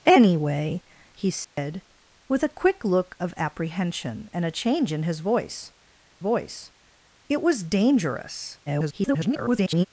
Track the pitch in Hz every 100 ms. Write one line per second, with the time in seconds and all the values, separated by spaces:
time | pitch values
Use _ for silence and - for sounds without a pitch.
0 | - 330 208 165 147 143 156 170 _ -
1 | - - 190 - - - 143 180 _ _
2 | _ _ _ 262 294 - 370 381 208 180
3 | 180 - 180 - 156 - 165 170 180 -
4 | 139 110 - - 165 - 233 330 233 151
5 | 160 156 180 233 - - - _ _ _
6 | _ _ 185 220 - - - _ _ _
7 | _ _ _ 285 339 262 165 190 233 277
8 | 160 - - - - - - 143 151 -
9 | 196 269 165 285 233 240 196 165 185